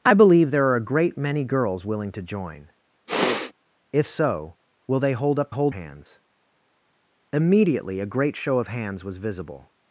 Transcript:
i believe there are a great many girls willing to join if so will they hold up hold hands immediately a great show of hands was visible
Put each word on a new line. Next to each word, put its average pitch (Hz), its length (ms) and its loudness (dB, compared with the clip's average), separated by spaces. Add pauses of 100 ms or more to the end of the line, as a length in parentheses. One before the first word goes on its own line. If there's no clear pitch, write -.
i 254 120 6
believe 175 340 8
there 139 180 2
are 127 80 4
a 117 80 -2
great 151 320 0
many 143 280 -4
girls 117 420 -2
willing 104 280 -4
to 101 100 -10
join 85 480 -12 (1200)
if 147 140 2
so 90 500 -4 (300)
will 135 120 0
they 135 140 0
hold 139 260 0
up 143 140 -4
hold 143 260 -2
hands 76 500 -12 (1120)
immediately 156 720 2
a 104 120 -6
great 139 220 0
show 131 240 -2
of 113 80 -2
hands 101 380 -8
was 95 120 -8
visible 85 540 -10 (200)